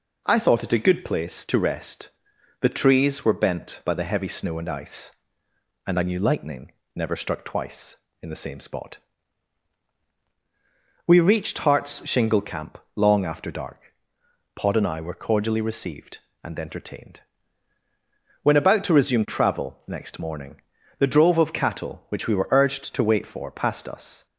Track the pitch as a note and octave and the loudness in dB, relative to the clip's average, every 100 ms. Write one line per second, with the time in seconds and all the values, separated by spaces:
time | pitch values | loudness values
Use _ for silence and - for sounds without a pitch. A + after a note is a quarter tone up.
0 | _ _ - A3+ - A#2 A2+ A#2 G2+ F2 | _ _ 0 2 4 2 2 2 4 2
1 | - F2+ E2+ - - A2+ F2+ D2 - - | 0 -4 0 -2 0 0 0 -2 -4 -6
2 | - _ _ _ _ _ B2+ - C3+ C3 | -10 _ _ _ _ _ 0 4 4 4
3 | C#3 C#3 A2+ G2 G2 F2 - - - E2+ | 2 2 0 2 0 0 -6 -6 -4 -4
4 | F2 G2+ F#2 - F#2 E2 E2 C#2+ C#2+ - | -2 -2 -2 -4 -4 -6 -6 -8 -4 -4
5 | - _ _ _ _ _ _ _ - F2+ | -4 _ _ _ _ _ _ _ -4 -2
6 | F2+ F2+ G#2+ D3 D2+ C2 D2 _ _ - | -2 0 0 -2 -4 -12 -14 _ _ -6
7 | D#2+ E2 - F2+ - F#2 C2 - - - | -4 -4 -4 -6 -4 -6 -4 -4 -4 -8
8 | _ _ E2 D#2 - C#2 - - - - | _ _ -8 -6 -6 -6 -8 -8 -12 -20
9 | _ _ _ _ _ _ _ _ _ _ | _ _ _ _ _ _ _ _ _ _
10 | _ _ _ _ _ _ _ _ _ _ | _ _ _ _ _ _ _ _ _ _
11 | - F3 E3+ A3 - - D3+ C#3+ - - | 4 6 6 4 0 0 2 2 2 -2
12 | - C3 A2+ G#2+ - E2+ D#2 - _ - | 0 0 2 2 0 -10 -10 -16 _ 0
13 | G#2 G#2 F2 D#2+ F#2 D#2 C2+ - _ _ | 2 2 0 -6 -8 -8 -10 -14 _ _
14 | _ _ _ _ _ - G2+ G#2+ G2 D#2+ | _ _ _ _ _ -4 0 0 0 -4
15 | E2 - - G#2+ G#2+ A2 A2 - F#2 D2 | -8 -10 -2 0 0 -2 -2 -2 -2 -6
16 | - - _ _ E2 D#2+ D#2+ F2 - - | -14 -16 _ _ -10 -8 -8 -10 -12 -16
17 | - - _ _ _ _ _ _ _ _ | -18 -20 _ _ _ _ _ _ _ _
18 | _ _ _ _ D3 D3 D#3+ G#3 F#3 D#3 | _ _ _ _ 4 6 6 2 6 4
19 | B2 A#2+ G#2+ - A2+ E2+ C2+ - - E2 | 6 2 0 2 2 0 -8 -10 -12 -8
20 | - - E2 D2+ C#2 C#2 _ _ _ _ | -8 -8 -8 -8 -10 -16 _ _ _ _
21 | C3+ D3 E3+ E3 D#3 - B2+ - C#2+ - | 2 4 4 4 0 0 -4 -2 -10 -12
22 | _ G#2 - G2 F#2+ C3 C#3 - - - | _ -6 -2 0 2 2 2 0 -2 -2
23 | A2 A2 - - C#2 - A#2 - - - | 0 0 -2 -10 -12 -4 -2 -2 -8 -10
24 | - - _ | -10 -10 _